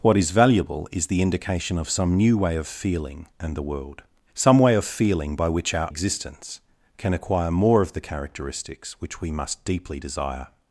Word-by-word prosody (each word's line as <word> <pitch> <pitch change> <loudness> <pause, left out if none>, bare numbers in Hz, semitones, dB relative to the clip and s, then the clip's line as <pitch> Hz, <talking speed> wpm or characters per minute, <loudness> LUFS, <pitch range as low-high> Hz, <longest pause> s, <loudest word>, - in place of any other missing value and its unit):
What 110 -2 +6
is 90 -5 +3
valuable 115 -1 +4
is 85 -3 -2
the 95 -2 0
indication 90 -1 -1
of 80 - -5
some 90 -1 +1
new 115 +4 +5
way 95 -6 0
of 80 -1 -4
feeling 75 -7 -6
and 80 -2 -7
the 75 - -6
world, 70 -1 -9 0.3
some 130 0 +7
way 130 -3 +7
of 105 - +2
feeling 80 -9 -1
by 85 +1 0
which 85 +1 -1
our 80 -2 -3
existence 85 +6 -5 0.4
can 95 -2 -1
acquire 85 -1 -2
more 105 +5 +5
of 90 - -3
the - - -9
characteristics 70 -2 -9
which - - -10
we 85 - -5
must 75 -2 -6
deeply 90 -5 -5
desire. 70 -1 -7
85 Hz, 190 wpm, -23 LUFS, 75-95 Hz, 0.4 s, some